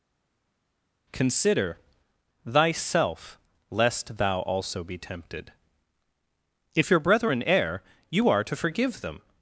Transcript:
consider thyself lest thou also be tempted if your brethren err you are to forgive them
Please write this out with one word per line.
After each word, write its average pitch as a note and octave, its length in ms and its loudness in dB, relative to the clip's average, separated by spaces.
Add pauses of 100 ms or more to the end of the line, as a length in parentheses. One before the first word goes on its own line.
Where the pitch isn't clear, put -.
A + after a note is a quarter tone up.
(1120)
consider B2+ 640 0 (640)
thyself D3 920 0 (320)
lest A2+ 480 0
thou G2 220 2
also F#2 440 -4
be F2+ 140 -10
tempted E2 540 -12 (1200)
if D#3 160 2
your F3 100 6
brethren D#3+ 440 2
err G2 380 0 (280)
you G#3+ 180 2
are G#2+ 160 4
to - 100 -4
forgive G3+ 460 -4
them D#2 220 -10 (200)